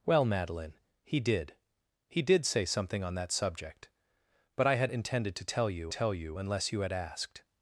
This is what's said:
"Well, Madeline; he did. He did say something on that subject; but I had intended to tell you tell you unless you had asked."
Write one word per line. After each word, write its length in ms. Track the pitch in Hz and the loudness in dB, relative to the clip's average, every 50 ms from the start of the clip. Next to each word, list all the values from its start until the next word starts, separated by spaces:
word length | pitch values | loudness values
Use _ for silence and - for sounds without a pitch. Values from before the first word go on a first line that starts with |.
| _ | _
"Well, 200 | - 165 151 135 | 4 4 6 6
Madeline; 480 | 117 101 95 87 87 87 85 80 80 - _ _ _ _ _ _ | 4 2 2 0 -2 -4 -6 -8 -8 -12 _ _ _ _ _ _
he 160 | - - 147 | -2 -2 0
did. 340 | 113 120 110 90 76 - - _ _ _ _ _ _ _ _ _ _ _ | 4 4 2 2 0 -4 -12 _ _ _ _ _ _ _ _ _ _ _
He 120 | - 170 | -2 -2
did 240 | 139 151 190 180 139 | 4 6 4 4 4
say 200 | - - 117 95 | 2 2 2 0
something 380 | - - 107 98 - - 101 95 | 2 0 -2 -2 -2 -4 -4 -2
on 120 | 90 90 | -2 -4
that 160 | 90 90 - | -4 -4 -2
subject; 580 | - - 107 95 82 - - 76 - _ - _ _ _ _ _ _ _ _ _ _ _ _ _ _ | -2 0 0 -2 -2 -4 -10 -12 -12 _ -20 _ _ _ _ _ _ _ _ _ _ _ _ _ _
but 120 | - 131 | 2 2
I 80 | 135 139 | 4 4
had 160 | 120 131 127 | 2 2 0
intended 440 | 127 123 110 - - 123 107 101 92 | 0 -4 -4 -2 -2 -2 -2 -2 -4
to 80 | - 98 | -6 -8
tell 260 | - - 127 117 107 | -4 0 0 0 0
you 220 | 92 85 82 | 0 -4 -6
tell 280 | 82 - - 117 110 101 | -6 -4 -2 0 0 0
you 220 | 87 82 80 78 | -2 -6 -6 -6
unless 360 | 92 98 98 101 95 - - | -6 -4 -2 -2 -2 -2 -2
you 80 | 113 104 | -2 -2
had 120 | 98 92 | -2 -2
asked." 500 | 92 92 87 78 76 - - - _ - _ _ _ _ | -2 -4 -4 -6 -6 -8 -10 -10 _ -20 _ _ _ _